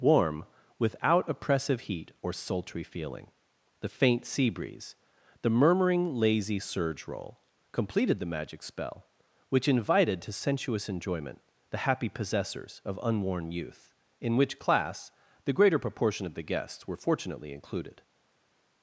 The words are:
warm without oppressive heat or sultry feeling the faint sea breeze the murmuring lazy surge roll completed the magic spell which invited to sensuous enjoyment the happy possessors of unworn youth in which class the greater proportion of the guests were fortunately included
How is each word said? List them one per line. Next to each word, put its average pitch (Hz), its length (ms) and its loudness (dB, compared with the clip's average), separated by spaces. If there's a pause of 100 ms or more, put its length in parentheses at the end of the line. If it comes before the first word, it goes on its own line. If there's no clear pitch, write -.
warm 95 460 4 (320)
without 147 500 2
oppressive 135 540 0
heat 85 380 -6
or 90 100 -2
sultry 90 520 -6
feeling 69 480 -8 (500)
the 104 80 -4
faint 120 380 2
sea 127 240 2
breeze 57 440 -10 (460)
the 123 80 0
murmuring 175 640 4
lazy 110 440 2
surge 82 500 -4
roll 53 320 -10 (320)
completed 143 460 0
the 87 140 -4
magic 78 300 -6
spell - 440 -10 (420)
which 131 200 2
invited 127 520 4
to 107 120 -10
sensuous 131 580 -2
enjoyment 85 500 -4 (300)
the - 180 -2
happy 127 220 0
possessors - 760 -4
of 98 180 -6
unworn 95 480 0
youth 82 440 -10 (260)
in 117 160 0
which 135 220 2
class 95 540 -2 (340)
the 139 80 0
greater 180 240 4
proportion 107 480 -2
of 82 80 -6
the 95 80 -6
guests - 440 -6
were 90 100 -4
fortunately 76 580 -4
included - 480 -8 (800)